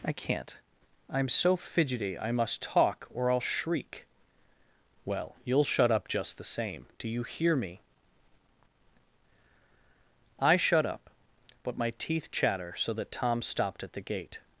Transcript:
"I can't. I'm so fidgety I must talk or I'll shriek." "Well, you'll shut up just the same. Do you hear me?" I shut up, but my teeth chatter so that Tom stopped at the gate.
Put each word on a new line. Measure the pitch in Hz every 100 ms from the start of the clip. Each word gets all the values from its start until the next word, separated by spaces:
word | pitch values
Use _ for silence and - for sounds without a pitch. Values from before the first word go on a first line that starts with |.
"I | -
can't. | - - 92 - - _ _ _ _ -
I'm | 135 131
so | - 180
fidgety | 185 - - 143 123 98 82
I | 110
must | 120 117 -
talk | - 180 123 - -
or | - 127
I'll | 127
shriek." | - - 160 165 - - - _ _ _ _ _ _ _ _ _
"Well, | - 98 82 -
you'll | 123 131
shut | 143 - 120
up | 110 -
just | 104 95 -
the |
same. | 107 - 110 78 - _
Do | 117
you | 117
hear | 120 - 170
me?" | 151 92 90 _ _ _ _ _ _ _ _ _ _ _ _ _ _ _ _ _ _ _ _ _ _ _ _ _ -
I | 139 180
shut | - 165
up, | 123 - - _ _ _ - _
but | - 123
my | 117 -
teeth | - 160 -
chatter | - 123 95 87
so | 87 -
that | 107 101
Tom | - 123 120
stopped | - - 101 -
at | 95
the | 104
gate. | - 104 82 - _ _